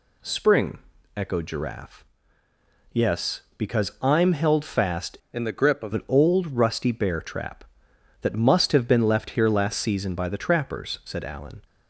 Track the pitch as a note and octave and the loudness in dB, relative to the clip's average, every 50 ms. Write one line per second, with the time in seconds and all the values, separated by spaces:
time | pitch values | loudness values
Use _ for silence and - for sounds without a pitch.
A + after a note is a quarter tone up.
0 | _ _ _ _ - - - - - G#3+ G#3 C#3+ G2 C#2 - - - - _ _ | _ _ _ _ -10 -10 -10 0 4 4 4 4 2 -2 -6 -12 -18 -20 _ _
1 | _ _ _ G#2 G2 - G2 F2 D#2+ E2 D#2+ D2 D2+ C2+ A1 - - - - - | _ _ _ -6 -4 -2 -2 -4 -4 -4 -6 -6 -6 -6 -8 -12 -16 -18 -20 -20
2 | _ _ _ _ _ _ _ _ _ _ _ _ _ _ _ _ _ _ _ A#2 | _ _ _ _ _ _ _ _ _ _ _ _ _ _ _ _ _ _ _ 0
3 | A2+ G#2 F2 - - - - - _ _ _ _ A2 G2 - A2+ G2+ - - _ | 2 2 0 0 -4 -8 -8 -8 _ _ _ _ -8 -2 -2 -2 -2 -2 -6 _
4 | - C3+ D3 E3 F3+ F#3 E3+ C#3 D#3+ D#3 D#3 D3+ C#3+ - - - G#2 F#2 F2 E2+ | 0 2 4 4 4 2 2 2 2 2 2 2 0 -2 0 0 0 0 -2 -4
5 | - - - - _ _ - A#2+ A#2 A2+ G2+ - C3 D3 C#3 - - G#2 G#2 G#2 | -6 -8 -14 -18 _ _ -8 -6 -4 -4 -2 2 2 2 2 0 -4 -4 -4 -6
6 | - - B2 C#3 D3+ E3+ F3+ F#3+ F3+ D#3+ C3+ A#2+ A#2 A2 - - - B2+ A2+ - | -2 2 4 4 4 4 2 0 -2 -2 2 2 2 2 2 -2 -2 -2 -2 0
7 | G#2+ F#2+ E2+ D#2+ - - - - E2 - - - - - _ _ _ _ _ _ | -2 0 0 -2 -4 -6 -8 -8 -8 -8 -12 -14 -20 -20 _ _ _ _ _ _
8 | _ _ _ _ - G#2 - A2 A2+ B2+ D#3+ F3+ - - - C#3 A#2+ A#2+ B2+ A#2 | _ _ _ _ -4 -4 -2 2 4 4 4 4 4 4 2 2 4 4 2 4
9 | A2+ G#2+ A2 A2 - - - A#2+ A2+ A2 G#2+ G2+ G2+ G#2 - - - A2+ G2+ G2 | 4 2 2 0 -2 -4 0 2 2 4 4 2 0 0 -2 -4 -2 -2 -2 -2
10 | G2 F#2+ F2+ F2+ F2+ F2+ F2+ - - - F3 D#3+ C#3 - - A1+ - - - - | -2 -4 -4 -2 -4 -4 -4 -4 -2 0 0 0 0 -4 -8 -10 -8 -12 -12 -12
11 | _ - - F2+ - C#2+ D2+ C#2+ D2 C#2+ - G2+ - _ _ _ _ | _ -10 -10 -8 -8 -8 -10 -10 -12 -12 -14 -16 -18 _ _ _ _